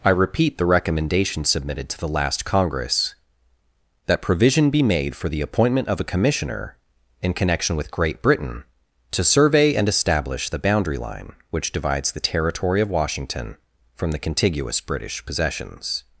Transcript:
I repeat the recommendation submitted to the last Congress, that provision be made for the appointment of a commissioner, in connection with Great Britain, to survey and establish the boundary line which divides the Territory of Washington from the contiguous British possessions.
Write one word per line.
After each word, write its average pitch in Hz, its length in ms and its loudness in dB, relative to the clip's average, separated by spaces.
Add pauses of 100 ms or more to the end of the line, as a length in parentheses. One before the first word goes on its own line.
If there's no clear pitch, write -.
I 101 60 4
repeat 95 480 2
the 87 80 2
recommendation 85 800 2
submitted 69 440 -2
to - 80 -10
the 85 100 -4
last 73 360 -2
Congress, 80 680 0 (960)
that 85 160 0
provision 131 480 4
be 147 100 2
made 78 340 0
for - 140 -6
the 76 120 -2
appointment 123 480 0
of 92 100 -2
a 85 100 -4
commissioner, 110 680 -2 (460)
in 90 140 -2
connection 87 400 0
with 76 160 -4
Great 82 320 -2
Britain, 73 400 2 (480)
to - 120 -2
survey 147 520 4
and 104 120 2
establish 73 640 0
the 73 100 -4
boundary 95 380 0
line 60 360 -10 (180)
which 80 200 -4
divides 71 420 -2
the - 60 -10
Territory 87 640 0
of 107 80 0
Washington 73 680 -4 (380)
from 87 140 -2
the 78 100 -2
contiguous 76 640 -2
British - 420 -6
possessions. 55 800 -6 (160)